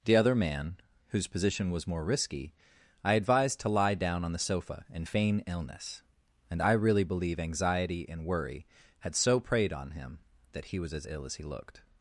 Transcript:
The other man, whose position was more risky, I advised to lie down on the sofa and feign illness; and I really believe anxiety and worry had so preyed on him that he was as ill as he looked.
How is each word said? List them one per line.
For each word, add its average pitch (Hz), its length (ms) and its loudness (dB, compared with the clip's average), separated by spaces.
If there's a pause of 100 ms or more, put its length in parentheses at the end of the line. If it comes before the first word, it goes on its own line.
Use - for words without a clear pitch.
The 110 100 6
other 113 180 6
man, 80 440 0 (320)
whose 101 180 -2
position 95 420 0
was 85 160 -2
more 82 180 -2
risky, 78 500 -4 (500)
I 101 100 4
advised 123 460 2
to 110 100 -2
lie 101 260 4
down 87 300 0
on 82 60 -2
the 85 80 -4
sofa 85 520 -4
and 85 160 -6
feign 104 420 2
illness; 85 560 -8 (460)
and 85 140 -2
I 101 80 6
really 107 320 4
believe 87 360 0
anxiety 85 720 -2
and 82 160 -10
worry 73 400 -4 (360)
had 82 140 -8
so 123 240 4
preyed 110 340 0
on 69 180 -8
him 73 280 -12 (340)
that - 140 -10
he 95 120 -4
was 80 140 -4
as 73 140 -6
ill 71 200 -8
as 65 100 -10
he 80 80 -12
looked. - 400 -12 (180)